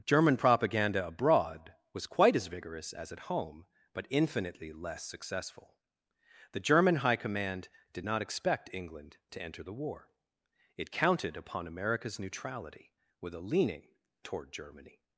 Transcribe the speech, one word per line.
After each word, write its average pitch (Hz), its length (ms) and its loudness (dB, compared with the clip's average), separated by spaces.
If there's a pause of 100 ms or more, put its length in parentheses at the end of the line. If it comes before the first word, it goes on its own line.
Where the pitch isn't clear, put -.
German 147 300 8
propaganda 107 680 4
abroad 82 680 2 (180)
was - 140 -6
quite 202 280 6
as 98 120 0
vigorous 85 480 -10
as - 180 -8
at 85 100 -12
home, 85 460 -6 (260)
but 95 180 -8
infinitely 104 600 -2
less 82 320 -10
successful. - 760 -10 (760)
The 101 80 -4
German 170 360 6
High 127 200 2
Command 98 520 -2 (240)
did 92 140 -6
not 107 160 0
expect - 520 -2
England 82 440 -10 (140)
to - 100 -12
enter 82 220 -10
the 90 100 -10
war. 123 380 -8 (680)
It 82 140 -8
counted 151 460 2
upon 85 300 -8
America's 101 520 -4
neutrality 98 760 -10 (280)
with 87 120 -8
a 85 80 -8
leaning 110 520 0 (300)
toward 71 320 -8
Germany. 71 480 -14 (180)